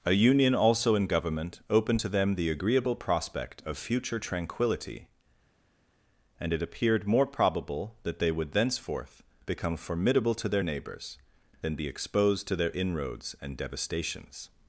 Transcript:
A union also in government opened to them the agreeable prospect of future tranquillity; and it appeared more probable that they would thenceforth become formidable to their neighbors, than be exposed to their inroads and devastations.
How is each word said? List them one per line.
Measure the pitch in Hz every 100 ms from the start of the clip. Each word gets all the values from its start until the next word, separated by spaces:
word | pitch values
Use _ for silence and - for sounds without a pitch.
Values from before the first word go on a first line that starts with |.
A | 92
union | 98 117 139 131
also | 120 110 113 120
in | 107
government | 98 85 80 78 85 - -
opened | 110 110 117
to | 101
them | 98 98 92
the | 82
agreeable | 76 95 127 127
prospect | 117 - 85 - 76 62 - -
of | 76
future | - 123 - 117
tranquillity; | - 90 82 - 120 90 - 55 - _ _ _ _ _ _ _ _ _ _ _ _ _
and | 82
it | 82
appeared | 82 - 113 110
more | 104 117 139
probable | - 98 85 73 71 104 -
that | - 82
they | 85
would | 80 76
thenceforth | 92 123 - - 71 - - - _
become | - 90 87 82
formidable | - 85 101 127 113
to | 113 104
their | 101
neighbors, | 87 73 - 50 - - _ _ _ _
than | 82 76
be | 73
exposed | - - 104 101 98 -
to | 87
their | 85
inroads | 87 92 82 67 57 - -
and | 71 64
devastations. | 67 - - 82 - - - - - _